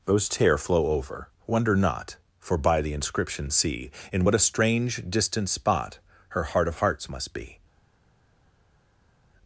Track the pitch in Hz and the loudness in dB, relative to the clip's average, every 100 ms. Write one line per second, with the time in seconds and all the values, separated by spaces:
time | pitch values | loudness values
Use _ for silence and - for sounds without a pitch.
0 | - 101 - - 101 73 - 85 78 76 | 4 2 2 2 4 4 2 2 2 -2
1 | 67 - - _ - 117 113 98 95 57 | -4 -12 -14 _ -2 0 2 2 2 -2
2 | - - _ _ - 85 82 80 76 73 | -10 -18 _ _ -2 0 2 2 0 -4
3 | - - 90 - 71 - 82 62 71 - | -4 -4 -4 -6 -2 0 0 -4 -10 -16
4 | - 98 92 107 - - 110 117 123 120 | -6 2 4 4 2 2 2 2 -2 -6
5 | 90 107 - 110 98 - - 85 52 - | -4 -2 -2 -2 -4 -2 0 0 -2 -12
6 | _ _ _ - 80 92 85 82 101 69 | _ _ _ -4 0 2 0 0 -2 -2
7 | - 67 - 55 58 - _ _ _ _ | -10 -10 -10 -10 -12 -20 _ _ _ _
8 | _ _ _ _ _ _ _ _ _ _ | _ _ _ _ _ _ _ _ _ _
9 | _ _ _ _ | _ _ _ _